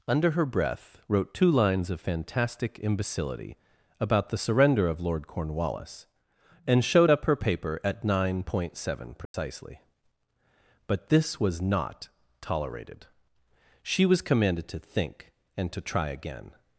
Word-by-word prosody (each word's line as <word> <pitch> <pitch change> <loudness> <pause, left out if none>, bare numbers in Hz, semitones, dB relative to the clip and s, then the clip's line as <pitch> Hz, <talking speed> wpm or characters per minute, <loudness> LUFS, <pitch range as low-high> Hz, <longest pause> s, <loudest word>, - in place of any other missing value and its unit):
under 165 +3 +3
her 165 +1 +2
breath, 130 - -3
wrote 100 -3 0
two 185 -2 +5
lines 95 - +3
of 85 -3 -4
fantastic 120 +7 -3
imbecility 105 -1 -4 0.4
about 100 -1 +2
the 115 - -2
surrender 115 -3 +5
of 80 0 -3
Lord 85 -3 -3
Cornwallis, 80 0 -6 0.6
and 125 -1 +5
showed 170 +5 +7
up 150 -1 +5
her 150 - +4
paper 85 - -2
at 100 +3 -3
nine 95 -2 +1
point 85 -2 -4
seven - - -6
precisely. - - -10 1.1
But - - -3
this 155 -3 +3
was 90 -4 0
not 95 -5 -2 0.3
tolerated. - - -6 0.8
She 190 - +3
was 185 -2 +5
commanded 90 -6 +2
to - - -8
think - - -6 0.2
and 90 -2 -3
to 100 - -6
try - - -2
again. - - -10
100 Hz, 140 wpm, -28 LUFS, 85-125 Hz, 1.1 s, showed